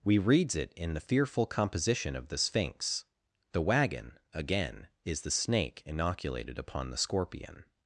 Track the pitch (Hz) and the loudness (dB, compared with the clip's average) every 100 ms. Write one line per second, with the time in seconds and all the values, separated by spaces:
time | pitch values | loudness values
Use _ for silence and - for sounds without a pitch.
0 | 104 104 98 151 170 80 67 - 85 78 | 6 4 6 4 4 -2 -4 -4 -2 -2
1 | - 127 139 - 113 - 104 95 113 120 | 2 2 2 0 0 2 0 2 0 0
2 | 76 65 62 69 - 113 78 - - - | -2 -6 -6 -4 0 0 -2 -4 -6 -6
3 | - _ _ _ _ 87 80 127 131 62 | -8 _ _ _ _ 0 2 4 2 -2
4 | 58 - _ 82 78 98 71 50 - _ | -10 -18 _ -8 -2 0 -2 -6 -18 _
5 | - 78 - - - 113 71 - - 78 | -6 -4 -2 -2 2 0 0 -6 -6 -2
6 | 85 90 78 62 57 64 - - 64 62 | 0 -2 -4 -4 -6 -10 -8 -6 -6 -4
7 | - 98 90 - - - - _ | -2 -2 -2 -8 -14 -16 -20 _